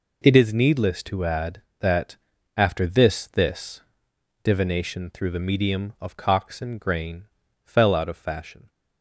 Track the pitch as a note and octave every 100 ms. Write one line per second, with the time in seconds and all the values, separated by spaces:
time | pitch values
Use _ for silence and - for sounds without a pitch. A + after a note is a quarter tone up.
0 | _ _ C#3+ C3 A2 A2 C3+ C#3 G#2 -
1 | - F#2+ E2+ D#2+ E2 F2+ _ _ G2 F2
2 | - - _ _ _ - G2 - F2+ G2+
3 | A#2 - - - E2 - - - _ _
4 | _ _ _ _ - G2 F#2 F2 F2 F#2
5 | F2+ - F#2 F2 F#2 G2 G2+ F#2+ G2+ -
6 | G2 - - F#2+ - - B2 A2+ - E2
7 | E2 E2+ G2+ _ _ _ _ - A2 E2+
8 | E2 E2 - D#2 - - - _ _ _